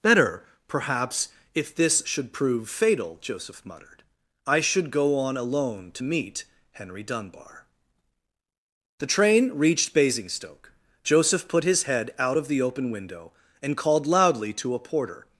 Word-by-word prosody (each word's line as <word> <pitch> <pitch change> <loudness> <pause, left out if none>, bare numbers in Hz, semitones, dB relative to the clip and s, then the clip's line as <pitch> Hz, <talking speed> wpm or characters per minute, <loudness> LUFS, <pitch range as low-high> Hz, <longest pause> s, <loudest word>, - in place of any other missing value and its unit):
"Better, 230 +2 +5 0.2
perhaps, - - -2 0.2
if 155 -1 -4
this 165 -1 +4
should 130 -4 -4
prove 120 -5 -2
fatal," 210 - 0
Joseph - - -10
muttered; - - -20 0.4
"I 150 - +4
should 165 0 +1
go 145 0 +1
on 135 0 -2
alone 120 -8 -4
to 125 - -10
meet 150 +3 -4 0.3
Henry 100 +1 -14
Dunbar." 105 -5 -11 1.3
The - - -6
train 220 +5 +5
reached 155 +2 +2
Basingstoke; 125 - -1 0.3
Joseph 160 +4 +4
put 170 -1 +1
his 185 0 +4
head 125 -5 -2
out 130 +2 +1
of 155 -1 -1
the 140 -3 0
open 125 -1 -3
window, 90 -5 -12 0.3
and 145 +1 -4
called 155 -1 +2
loudly 165 - +3
to 125 +3 -4
a 120 - -4
porter. - - -6
140 Hz, 145 wpm, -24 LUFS, 120-160 Hz, 1.3 s, Better